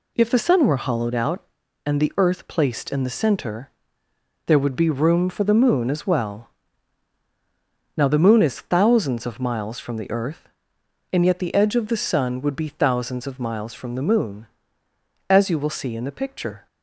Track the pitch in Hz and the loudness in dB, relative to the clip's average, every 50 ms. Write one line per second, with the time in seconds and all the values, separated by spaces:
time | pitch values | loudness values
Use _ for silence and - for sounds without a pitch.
0 | _ _ _ - 226 - - 233 - - 349 370 302 185 139 127 - 139 120 117 | _ _ _ 0 2 2 2 0 4 4 4 4 4 2 2 0 0 -2 -2 -2
1 | 117 120 120 120 117 135 175 - _ _ _ _ _ _ _ _ _ 147 147 143 | -2 -2 -2 0 0 -2 -2 -4 _ _ _ _ _ _ _ _ _ -2 0 0
2 | 147 151 - - 190 175 180 - - - - - 147 131 120 - - - - 135 | 0 0 2 2 2 2 2 -2 -8 -6 -2 0 0 0 -2 -6 -8 -6 -4 -4
3 | 131 127 - - - 220 208 - - 117 107 113 135 _ _ _ _ _ _ _ | -4 -4 -4 -2 0 0 0 0 -2 -6 -8 -8 -10 _ _ _ _ _ _ _
4 | _ _ _ _ _ _ _ _ _ - 156 143 135 143 131 139 170 165 147 131 | _ _ _ _ _ _ _ _ _ 2 2 4 2 0 0 0 0 0 2 2
5 | 151 165 170 175 180 185 - - 202 185 208 226 254 262 170 127 117 120 147 151 | 2 2 2 2 0 -2 -2 -2 0 2 4 4 4 4 2 2 0 -2 -4 -4
6 | - 202 175 135 110 104 101 107 117 _ _ _ _ _ _ _ _ _ _ _ | -2 0 0 0 0 -4 -6 -12 -14 _ _ _ _ _ _ _ _ _ _ _
7 | _ _ _ _ _ _ _ _ _ _ _ _ _ _ _ _ _ _ _ - | _ _ _ _ _ _ _ _ _ _ _ _ _ _ _ _ _ _ _ 0
8 | 147 135 147 151 165 196 226 226 185 135 - - - _ 175 175 202 226 240 226 | 2 2 4 4 6 6 6 6 4 2 0 -6 -6 _ 2 2 4 4 4 2
9 | 175 - 123 113 - 120 107 - 127 123 120 110 104 107 117 - - - 117 110 | 2 0 -4 -4 -4 -8 -6 -4 -4 -2 -2 -2 -4 -6 -8 -10 -8 -8 -6 -6
10 | 107 - 110 117 113 135 165 - _ _ _ _ _ _ _ _ _ _ _ _ | -6 -6 -4 -4 -4 -6 -8 -10 _ _ _ _ _ _ _ _ _ _ _ _
11 | _ _ - 175 175 180 180 - 185 170 - 202 208 214 220 240 214 208 233 208 | _ _ 0 2 2 2 2 0 -4 0 2 2 2 2 0 -2 0 0 -4 -4
12 | - - - 151 131 123 123 127 135 147 139 139 156 147 _ _ 160 131 123 123 | -2 -2 0 0 0 0 -2 -2 -2 -4 -2 -2 -6 -8 _ _ 0 0 0 0
13 | 120 - 127 123 - 139 131 127 123 113 113 107 104 117 - - - 120 120 127 | -4 -4 -6 -6 -6 -8 -8 -6 -6 -4 -4 -6 -6 -8 -10 -10 -10 -8 -6 -4
14 | 139 175 226 208 135 107 101 104 113 _ _ _ _ _ _ _ _ _ _ _ | -2 0 0 0 0 -4 -8 -12 -18 _ _ _ _ _ _ _ _ _ _ _
15 | _ _ _ _ _ _ 190 196 196 - 170 147 139 151 - - - 123 113 113 | _ _ _ _ _ _ 4 4 4 4 -2 -2 -2 -4 -6 -4 -6 -6 -6 -4
16 | 120 139 - - 269 269 _ - - 110 101 101 _ _ _ _ | -6 -6 -6 -6 -8 -8 _ -8 -8 -8 -8 -8 _ _ _ _